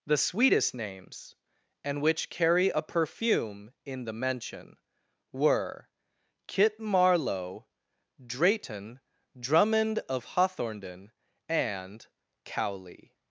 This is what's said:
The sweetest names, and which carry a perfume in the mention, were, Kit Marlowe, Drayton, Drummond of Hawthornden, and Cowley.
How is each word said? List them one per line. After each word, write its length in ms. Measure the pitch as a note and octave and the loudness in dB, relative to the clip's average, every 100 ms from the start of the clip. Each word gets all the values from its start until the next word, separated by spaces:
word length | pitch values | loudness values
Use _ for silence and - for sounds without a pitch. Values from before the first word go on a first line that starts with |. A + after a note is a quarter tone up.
The 120 | - D3 | 2 0
sweetest 560 | - F#3+ B3+ D#3+ - | 2 2 4 4 2
names, 640 | B2+ G#2+ F#2+ G2 - - _ _ _ _ _ | -4 -6 -8 -14 -18 -18 _ _ _ _ _
and 180 | C#3+ C#3+ | -4 0
which 280 | D3 D#3+ - | 0 0 -6
carry 400 | - E3 F3 F#3 | 0 2 4 2
a 120 | D#3 | 0
perfume 880 | D3+ E3+ D#3 - A3+ F3+ A2 G2+ G#2 _ | 0 0 0 -2 0 0 0 -8 -16 _
in 200 | - C3 | -8 -6
the 80 | A#2 | -6
mention, 640 | A2 C3 B2+ - F2+ F2 E2+ _ _ _ _ _ | -4 -4 -4 -8 -12 -14 -20 _ _ _ _ _
were, 580 | C3 D3 A#2+ F#2 - - _ _ _ _ _ - | 0 2 4 0 -8 -16 _ _ _ _ _ -6
Kit 320 | - G#3+ - | 2 2 2
Marlowe, 880 | G#3+ F#3+ F3+ F3 B2+ F#2+ F2+ G2+ _ _ _ _ _ _ | 0 4 6 4 2 -2 -4 -8 _ _ _ _ _ _
Drayton, 760 | B2 A#2+ F3 A3 - G#2 G2+ B2+ _ _ _ B2+ | -12 2 2 2 -4 -8 -8 -14 _ _ _ -12
Drummond 600 | A#2 D#3 G#3+ A3 A3 G#3+ - | 2 4 6 4 2 -2 -2
of 160 | C3 - | -4 -2
Hawthornden, 760 | - F#3 - A#2 G#2+ F#2+ F2+ G2+ _ _ _ - | 0 2 0 -4 -4 -8 -10 -16 _ _ _ -4
and 580 | E3 B2 G2 F#2 G#2+ - _ _ _ | -2 0 -4 -8 -14 -18 _ _ _
Cowley. 720 | - - G#2+ G2 F2+ F2+ - _ _ | -8 -2 -2 -4 -10 -16 -20 _ _